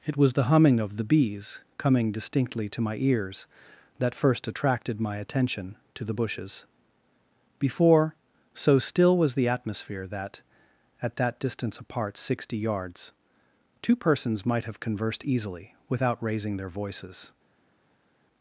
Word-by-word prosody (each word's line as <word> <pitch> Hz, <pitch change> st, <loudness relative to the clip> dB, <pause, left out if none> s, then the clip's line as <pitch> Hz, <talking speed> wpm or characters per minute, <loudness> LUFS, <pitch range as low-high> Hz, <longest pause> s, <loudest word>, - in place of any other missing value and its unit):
It 150 Hz, -2 st, -4 dB
was 140 Hz, -3 st, +6 dB
the 140 Hz, 0 st, +2 dB
humming 155 Hz, -4 st, +7 dB
of 105 Hz, -1 st, -4 dB
the 115 Hz, -, -1 dB
bees 110 Hz, -6 st, +1 dB, 0.2 s
coming 125 Hz, -6 st, +3 dB
distinctly 115 Hz, +1 st, -2 dB
to 115 Hz, -, -4 dB
my 110 Hz, -1 st, -1 dB
ears 110 Hz, -8 st, 0 dB, 0.5 s
that 125 Hz, -1 st, 0 dB
first 135 Hz, -5 st, +2 dB
attracted 120 Hz, -1 st, -1 dB
my 105 Hz, -2 st, -3 dB
attention 105 Hz, -3 st, -2 dB, 0.2 s
to 125 Hz, -, -8 dB
the 110 Hz, 0 st, -4 dB
bushes; 105 Hz, -3 st, -4 dB, 0.9 s
before 155 Hz, +3 st, +5 dB, 0.4 s
so 140 Hz, -3 st, +5 dB
still 180 Hz, +6 st, +5 dB
was 155 Hz, -7 st, +3 dB
the 125 Hz, -3 st, +2 dB
atmosphere 105 Hz, -5 st, -4 dB
that 100 Hz, 0 st, -8 dB, 0.6 s
at -, -, -5 dB
that 120 Hz, -1 st, 0 dB
distance 120 Hz, -4 st, -3 dB
apart 105 Hz, -4 st, -6 dB
sixty 125 Hz, -2 st, -1 dB
yards 100 Hz, -5 st, -4 dB, 0.7 s
two 240 Hz, +1 st, +4 dB
persons 130 Hz, -, +1 dB
might 120 Hz, -1 st, +1 dB
have 110 Hz, -3 st, -10 dB
conversed 110 Hz, 0 st, -3 dB
easily 110 Hz, -, -3 dB
without 125 Hz, -2 st, 0 dB
raising 110 Hz, -2 st, -2 dB
their 95 Hz, 0 st, -7 dB
voices. 95 Hz, -1 st, -7 dB
115 Hz, 140 wpm, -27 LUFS, 105-130 Hz, 0.9 s, humming